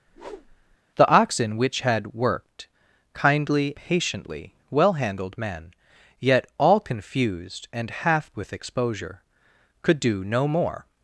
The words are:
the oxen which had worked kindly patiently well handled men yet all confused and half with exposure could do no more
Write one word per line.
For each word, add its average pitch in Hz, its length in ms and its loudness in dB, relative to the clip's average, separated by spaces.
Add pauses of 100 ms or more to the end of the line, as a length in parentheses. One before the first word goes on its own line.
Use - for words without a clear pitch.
(960)
the - 140 6
oxen 131 460 4
which 127 240 -2
had 110 340 -2
worked 110 540 -4 (460)
kindly 147 600 2
patiently 98 800 -6 (160)
well 170 240 4
handled 98 440 -4
men 87 360 -8 (480)
yet 127 260 2 (100)
all 180 220 6
confused 104 960 -4
and 117 180 -6
half 160 440 0
with 101 200 -8
exposure 98 680 -6 (640)
could 160 160 2
do 104 240 0
no 120 240 0
more 147 380 -2 (180)